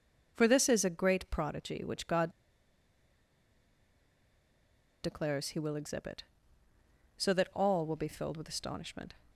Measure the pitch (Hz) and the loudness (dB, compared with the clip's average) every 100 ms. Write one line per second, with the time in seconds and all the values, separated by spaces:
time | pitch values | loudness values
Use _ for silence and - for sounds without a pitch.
0 | _ _ _ - 233 269 - 226 185 165 | _ _ _ 2 6 6 6 4 2 2
1 | 190 185 - - 151 156 - 160 - - | 2 2 0 -4 -2 -6 -8 -8 -6 -8
2 | - 170 165 - _ _ _ _ _ _ | -2 0 0 -4 _ _ _ _ _ _
3 | _ _ _ _ _ _ _ _ _ _ | _ _ _ _ _ _ _ _ _ _
4 | _ _ _ _ _ _ _ _ _ _ | _ _ _ _ _ _ _ _ _ _
5 | - - 156 139 - 165 151 147 151 - | -10 -4 -2 -2 -2 -2 -2 -4 -4 -6
6 | - - - _ _ _ _ _ _ _ | -6 -12 -16 _ _ _ _ _ _ _
7 | _ - - 185 180 - 196 185 156 156 | _ -2 2 2 0 2 2 2 0 -2
8 | 156 - 147 156 156 - - - 165 - | -4 -4 -6 -6 -8 -8 -6 -8 -10 -12
9 | - - - | -14 -16 -20